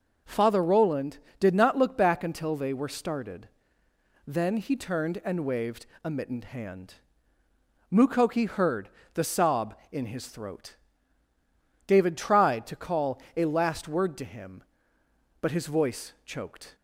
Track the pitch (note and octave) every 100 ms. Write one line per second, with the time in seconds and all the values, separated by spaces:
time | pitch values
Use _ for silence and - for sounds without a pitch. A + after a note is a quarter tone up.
0 | _ _ - - G#3+ G3+ E3+ G3+ G#3 C#3+
1 | C#3 - _ _ F#3+ F#3 A#3+ C4+ C4 -
2 | F3+ E3+ E3+ D#3 D#3+ D3+ C#3 C3 C#3+ -
3 | F3+ D3+ G#2+ F2+ A2 _ _ _ _ _
4 | _ _ - D3 F3 A3 G3 C4+ - E3+
5 | D#3 E3+ G3 F3+ C3+ B2 A#2 A#2 - -
6 | D#3+ C#3+ A2 A#2+ G#2+ B2+ G#2 F#2 F#2 -
7 | _ _ _ _ _ _ _ _ _ F#3+
8 | C4+ B3 A#3+ A#3 G#3+ - F3 A2+ F#2 _
9 | _ - D#3+ - E3+ B2+ A2 - _ D3
10 | A2+ B2 - - G#2 F2+ - _ _ _
11 | _ _ _ _ _ _ _ _ - G3
12 | F3+ D#3+ - G#3 F3+ A2+ - - - E3+
13 | C#3+ B2+ - - E3 D#3+ E3+ D3 - D#3+
14 | F#3 C#3+ A#2 G#2+ F#2+ F#2+ _ _ _ _
15 | _ _ _ _ D#3+ D#3+ D#3 D#3 C#3 -
16 | - _ - C3+ F#2 - - _